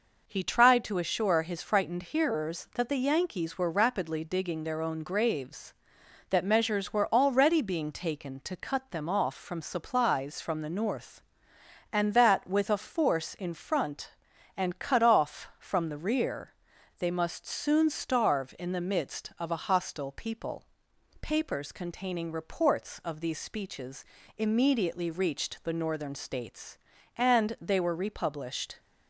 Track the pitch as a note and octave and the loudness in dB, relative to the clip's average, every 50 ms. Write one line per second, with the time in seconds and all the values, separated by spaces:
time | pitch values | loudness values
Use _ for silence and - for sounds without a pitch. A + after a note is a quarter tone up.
0 | _ _ _ _ _ _ - G3 F3+ - - - A#3+ B3+ B3+ A#3+ A#3+ - G#3 F3+ | _ _ _ _ _ _ -6 -4 -4 -2 6 8 8 8 8 6 2 0 -2 -2
1 | E3+ - - - A3 G3+ F3 D#3+ D#3+ E3 F3+ E3 - - A3 G3 F3 B2 F3 F3 | -2 -2 -2 0 2 4 4 4 2 0 -6 -8 -2 2 2 2 2 2 -4 -6
2 | E3+ - - D#4 D#4+ C4+ E3 D#3 D#3 D#3 E3+ - - _ _ - A#3+ A#3+ C#4+ C4 | -6 -2 0 0 2 2 2 0 -2 -4 -6 -8 -12 _ _ -4 -2 0 0 0
3 | B3+ C#4 D4 E4 F4+ E4+ - F#3 E3 E3 - - F3+ E3+ D#3+ G3 G#3+ B3 B3 G#3 | 2 2 2 2 2 0 -2 -4 -4 -4 -2 -2 -2 0 2 2 2 2 2 -2
4 | E3+ D#3+ D#3+ D#3 D#3+ D#3+ - F#3 F#3+ F3+ E3 D#3+ D#3 D#3+ D#3 D#3 D#3+ E3 D#3+ D#3+ | -4 -4 -4 -6 -4 -2 -2 -2 -2 -2 -4 -4 -2 -2 -2 -2 -2 -2 -4 -4
5 | D#3 D#3 F3+ G#3 A3+ A#3+ F#3 C#3+ C3 C3 - - - - _ _ _ _ _ _ | -6 -2 -2 0 2 2 0 -2 -4 -8 -12 -16 -18 -18 _ _ _ _ _ _
6 | - - - - _ _ - F3 F3 G3 G#3+ A3+ A3+ A3+ A3 G3+ F#3+ - - G#3 | -20 -20 -20 -20 _ _ 0 0 2 4 2 2 2 2 -2 -2 -4 -2 -2 -2
7 | G#3 - - B3 C#4 C#4+ B3 B3+ C4+ D#4+ E4+ D#4+ A#3 F#3+ F#3 E3 D3+ D3+ - - | 0 4 4 4 4 4 4 4 4 6 4 2 0 0 -2 -2 -2 -4 -6 -4
8 | - E3+ D3+ - - C#3 C3+ C#3 _ - F#3 - - - C4+ C4 - _ - D#3+ | -4 -4 -4 -4 -8 -10 -10 -10 _ -10 -10 -8 -4 -4 -4 -4 -4 _ -6 -4
9 | D3 D#3+ F#3+ G#3 D#3 C3 - - - - F3+ E3 - - - E3+ - - - B3+ | -2 0 0 0 0 0 -2 -6 -10 -8 -8 -6 -6 -6 -8 -8 -8 -2 0 0
10 | B3 G3+ D#3 C3+ C3+ C#3+ - - - - D#3 D#3 D#3 D3+ E3+ G3+ A3+ G#3+ D3+ A#2+ | 2 2 2 0 0 -6 -10 -8 -6 -4 -4 -4 -4 -4 -4 -2 -2 -2 -4 -4
11 | - - - - _ _ _ _ _ _ _ - - - - - _ _ - G#3 | -8 -14 -20 -20 _ _ _ _ _ _ _ -20 -20 -20 -20 -20 _ _ 0 0
12 | G#3 G#3 G3+ A#3+ B3 A3 - - - - F#3 G3+ G3 - G#3+ G3 - - - - | 0 4 6 6 8 8 6 4 2 0 0 0 2 2 0 -2 -2 -6 0 2
13 | D#4+ B3+ E3+ E3 - - - - G3 F3 E3 - - - D#4 C#4+ E3+ D3 C#3+ - | 2 4 2 2 -2 -6 -8 -6 -6 -6 -6 -8 -4 -2 0 0 0 -2 -4 -10
14 | - - _ _ _ _ _ _ - _ _ - F#3+ F3+ F3+ _ - - C#4 A#3 | -14 -16 _ _ _ _ _ _ -20 _ _ -2 -2 -2 -2 _ -2 0 2 4
15 | A#3 A#3+ A3 E3+ D3 - - - - - - _ - - - F3+ E3 D#3+ D3+ D3 | 6 6 6 6 4 2 -4 -14 -16 -16 -20 _ -8 -2 0 0 0 -2 -4 -4
16 | D#3+ F#3+ B3 C4+ G3 C3+ A2 A2+ - - _ _ _ _ _ _ - _ _ _ | -2 0 0 2 0 0 -2 -4 -8 -12 _ _ _ _ _ _ -20 _ _ _
17 | F3+ F3 F3 F3+ F3 E3 - - _ - - - - D4 D4+ D#4 D#4+ D#4 - - | -2 -2 0 0 -2 -2 -4 -10 _ -8 -8 -4 0 2 4 4 4 2 0 -2
18 | - - C4 A#3+ A3+ F#3 D3 C#3 C3+ - - - F3+ F3+ F#3 F3+ F3 F#3 G3+ F3+ | -4 0 0 2 4 2 2 2 -2 -6 -8 -6 -4 -2 -2 -2 -2 0 0 -2
19 | C#3 - - - - - - _ E3+ D#3+ E3+ D#3 - - F#3+ F#3 - - - - | -2 -2 -8 -12 -12 -14 -8 _ -4 -4 -4 -4 0 2 2 2 2 -2 -8 -8
20 | C#3+ C#3 _ - - A3+ A3+ _ - B2+ A2 - _ _ _ _ _ _ _ _ | -8 -8 _ -8 -8 -8 -8 _ -6 -8 -8 -8 _ _ _ _ _ _ _ _
21 | _ _ _ - - - D4+ D#4 D#4 - F3+ C#3+ C#3+ - - - F3 F3 E3+ - | _ _ _ -14 -6 -2 -2 -2 0 -2 -4 -4 -4 -8 -10 -8 -8 -8 -6 -6
22 | F#3+ F#3+ F3+ E3+ E3+ E3 D#3 D#3+ D#3+ _ - - E4 D4 F3 A#2 - - - - | -6 -4 -4 -4 -4 -4 -6 -6 -8 _ -2 2 4 4 4 2 -2 -10 -16 -8
23 | - F3 D#3 D#3 E3 E3 D#3 - - - - G#3+ G3 F3+ - - C3 B2+ C#3+ - | -8 -8 -6 -4 -4 -4 -4 -4 -8 -8 -6 -8 -8 -8 -8 -10 -10 -10 -10 -14
24 | - - - - - - _ - A3 G#3+ A3 A#3 B3+ C#4+ C#4 A#3+ F#3+ E3+ - F3 | -18 -20 -20 -20 -20 -20 _ -2 0 2 2 4 4 4 4 2 0 -2 -2 -2
25 | F3 E3+ D#3+ F3 F#3+ F3 C#3 - - - - - _ E3 E3 E3 E3 D#3+ D#3+ D3 | -4 -4 -2 0 0 0 0 -2 -6 -8 -8 -6 _ -4 -2 -2 -2 -2 -2 -4
26 | D3 C#3 C#3 - - - - B2+ A#2+ - _ - - - - _ _ _ _ - | -4 -8 -8 -10 -8 -6 -6 -6 -6 -8 _ -16 -16 -16 -18 _ _ _ _ -20
27 | _ _ _ - B3 B3+ B3 A#3 A3 G#3+ A3+ _ E3 F3 G3 F#3+ F3 F3 E3+ D#3+ | _ _ _ 0 2 4 4 4 4 0 -4 _ -2 0 0 2 2 0 0 -2
28 | F#3 G#3+ _ - F3+ D#3 C#3+ D3 C3+ B2 - - - - - - _ _ _ _ | -4 -6 _ -2 -4 -4 -4 -4 -8 -8 -8 -8 -8 -10 -12 -20 _ _ _ _
29 | _ | _